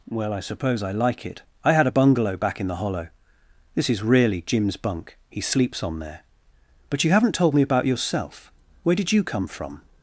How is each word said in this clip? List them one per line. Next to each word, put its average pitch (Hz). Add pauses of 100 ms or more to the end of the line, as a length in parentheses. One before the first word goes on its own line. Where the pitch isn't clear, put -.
"Well, 110
I 98
suppose 117
I 95
like 117
it. 90 (220)
I 156
had 156
a 127
bungalow 120
back 98
in 95
the 90
hollow. 92 (640)
This -
is 104
really 113
Jim's 104
bunk. 90 (120)
He 104
sleeps -
on 80
there. 78 (640)
But -
you 160
haven't 214
told 170
me 143
about 135
yourself. 123 (320)
Where 175
did 185
you 214
come 95
from?" 73 (220)